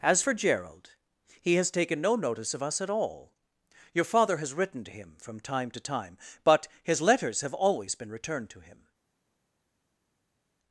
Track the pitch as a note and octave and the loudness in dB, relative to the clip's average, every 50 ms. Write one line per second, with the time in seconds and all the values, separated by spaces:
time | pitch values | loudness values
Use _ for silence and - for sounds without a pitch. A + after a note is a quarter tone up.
0 | - D3 F#3 F3+ - C#4 B3+ G3+ - F3+ B2+ F#2+ F2+ E2+ D2+ F2 - - - _ | 4 4 4 4 2 0 0 2 2 2 2 2 -2 -10 -18 -20 -20 -20 -20 _
1 | _ _ _ _ _ _ - _ _ F3 F3 F3+ F3+ F3 - F3+ E3+ D#3+ E3 D3 | _ _ _ _ _ _ -20 _ _ 2 2 4 2 0 0 0 0 0 -2 0
2 | D#3 G3+ A#3+ A#3 E3 B2 A2+ A2 A2 - - B2+ C3+ D3+ D#3 - G3 F#3 G#3 A3 | 0 0 0 2 0 -2 -2 -2 -6 -6 -6 -4 -4 -4 -4 -4 -4 -2 -2 -2
3 | F3+ F#2+ D#2 C#2+ C2 _ _ _ _ _ _ _ _ _ _ - - _ _ E3+ | -2 -4 -6 -12 -18 _ _ _ _ _ _ _ _ _ _ -20 -20 _ _ 0
4 | E3 - - A3+ A3+ G3+ F3+ D3 D#3 C3 C3+ D#3+ F#3+ F#3+ - B2+ G#2 - - G#2+ | 0 4 4 4 4 4 2 -2 -2 -6 -2 -2 -2 -2 -2 -12 -12 -12 -14 -16
5 | G2 E2+ D#2 _ - - A2 G#2+ - - C#3 C3 B2+ A#2+ - A#2+ _ - C#3+ A#2+ | -16 -18 -20 _ -16 -14 -14 -12 -8 -6 -4 -4 -4 -6 -8 -10 _ -6 -6 -6
6 | G2+ F2 F2+ _ - - - _ _ E3 D#3 D3+ - - - _ _ - E3 B2+ | -6 -8 -16 _ -20 -20 -20 _ _ 6 6 6 4 -6 -20 _ _ -2 -2 2
7 | D#3 G3 B3+ C4+ - B2+ G#2 - C#3+ C3+ D3+ - F#3+ G3+ F#3+ B2 G2 F#2+ - _ | 4 4 4 4 2 -4 -4 -4 -6 -6 -4 2 2 2 2 2 -4 -8 -8 _
8 | A#2 G#2 A2 A2+ - - D#3+ C3+ A2+ - - F#2+ E2 E2+ - _ _ _ _ _ | -8 -10 -10 -10 -8 -6 -6 -6 -8 -10 -14 -20 -20 -20 -20 _ _ _ _ _
9 | _ _ _ _ _ _ _ _ _ _ _ _ _ _ _ _ _ _ _ _ | _ _ _ _ _ _ _ _ _ _ _ _ _ _ _ _ _ _ _ _
10 | _ _ _ _ _ _ _ _ _ _ _ _ _ _ | _ _ _ _ _ _ _ _ _ _ _ _ _ _